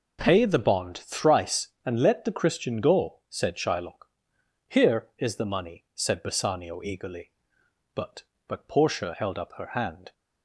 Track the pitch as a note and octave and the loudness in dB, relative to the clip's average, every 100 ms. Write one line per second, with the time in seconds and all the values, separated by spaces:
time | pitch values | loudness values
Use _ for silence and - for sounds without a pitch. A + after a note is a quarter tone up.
0 | _ - - F#3 A#3+ E3 G#2+ F#2+ F2+ F2 | _ -2 4 6 6 2 2 0 -2 -14
1 | - - D#3 C#3 F#2 - - _ - A#2 | -12 2 6 6 4 -4 -6 _ -4 2
2 | D#3+ - - - E3 - - A2+ B2+ F#3 | 2 2 -4 0 -2 -2 -6 0 4 2
3 | - _ _ - F#2+ - - F2 F2 - | 0 _ _ -4 -4 -2 -4 -2 -4 -14
4 | - _ _ _ _ _ _ C4 G#3+ A2+ | -20 _ _ _ _ _ _ 4 4 2
5 | - _ B2 - G#2+ G2 E2+ E2+ _ - | -6 _ -6 -4 -4 -4 -6 -16 _ -6
6 | - F#2 G2+ - G#2 F#2 F2 F2 F#2+ F#2 | -2 -2 -4 -4 -2 -4 -8 -10 -8 -8
7 | G2 F2+ - _ _ _ _ _ _ - | -10 -12 -14 _ _ _ _ _ _ -8
8 | - - _ _ _ G#2 _ C#3 D#3 - | -8 -12 _ _ _ -12 _ 2 2 0
9 | G#2 - G#2 F2+ E2+ - F#2+ B2 G#2 E2 | -6 -4 -6 -4 -10 -10 -6 -4 -4 -8
10 | F#2 _ _ _ | -20 _ _ _